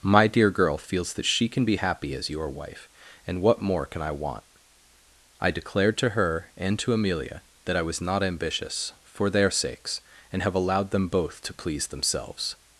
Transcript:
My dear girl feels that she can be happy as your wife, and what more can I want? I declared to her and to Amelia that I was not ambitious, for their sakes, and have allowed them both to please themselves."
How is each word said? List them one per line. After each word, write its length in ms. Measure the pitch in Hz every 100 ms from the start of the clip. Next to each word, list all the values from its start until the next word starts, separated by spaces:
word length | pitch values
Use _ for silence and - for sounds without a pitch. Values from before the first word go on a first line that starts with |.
My 220 | 95 104
dear 240 | 110 117 107
girl 300 | 95 87 73
feels 340 | - 90 87
that 140 | - -
she 200 | - 117
can 200 | - 113
be 100 |
happy 400 | 98 92 85 71
as 160 | - 71
your 220 | 78 78
wife, 360 | 69 71 - - - - - -
and 140 | 92
what 220 | 101 117
more 240 | 101 90 69
can 160 | 85
I 80 | 78
want? 320 | 73 73 57 _ _ _ _ _ _ _ _ _ _
I 80 | 92
declared 480 | 82 - 101 101 107
to 120 | 123
her 400 | 104 90 82 -
and 220 | - 95 104
to 120 | -
Amelia 480 | 113 101 82 65 - _ _
that 120 | - 90
I 40 |
was 180 | 82 80
not 240 | 90 98
ambitious, 680 | 95 85 82 - - - - -
for 280 | - - 101
their 180 | 101 98
sakes, 520 | - - - - - - - -
and 120 | 95
have 140 | 98
allowed 360 | 92 92 95 98
them 160 | 104 92
both 320 | 92 80 -
to 100 | -
please 340 | - 87 73 -
themselves." 720 | 71 - 65 - - - - _